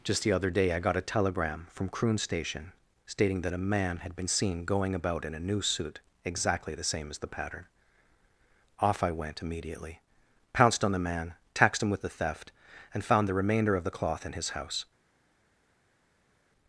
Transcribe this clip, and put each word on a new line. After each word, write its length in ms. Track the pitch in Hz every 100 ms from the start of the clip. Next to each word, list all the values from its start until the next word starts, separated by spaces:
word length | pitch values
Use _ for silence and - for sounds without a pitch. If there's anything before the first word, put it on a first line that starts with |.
Just 200 | - 101
the 80 | 113
other 180 | 92 92
day 220 | 92 95
I 80 | 85
got 180 | 92 87
a 40 |
telegram 640 | - 113 95 90 80 78 85
from 160 | - 95
Croon 280 | - 117 110
station 540 | - 85 76 73 85 _ _ _
stating 360 | - - 101 95
that 120 | 87
a 180 | 87 95
man 260 | 104 92 85
had 180 | 87
been 120 | 87 90
seen 360 | - 104 85
going 320 | 85 98 95
about 300 | 92 87 85
in 100 | 76
a 40 | 78
new 220 | 90 104
suit 380 | - - 78 - _ _
exactly 480 | 90 85 - 87 -
the 100 | 78
same 260 | - 82 73
as 80 | 73
the 80 | -
pattern. 380 | - 73 82 90 _ _ _ _ _ _ _ _ _ _ -
Off 240 | 104 101
I 80 | 92
went 300 | 82 78 -
immediately, 580 | 85 82 80 78 80 85 _ _ _ _ _
pounced 300 | - 120 -
on 80 | 104
the 80 | 92
man, 340 | 87 85 82 - _
taxed 300 | - 113 -
him 60 | 107
with 140 | 98
the 80 | 87
theft, 420 | - 80 76 - _ - - -
and 120 | 107
found 220 | - 110 101
the 60 |
remainder 420 | 95 98 110 107
of 80 | 92
the 140 | 87 -
cloth 280 | 85 78
in 80 | 82
his 180 | 82 80
house." 340 | 76 71 - - _ _ _ _ _ _ _ _ _ _ _ _ _ _ _ _ _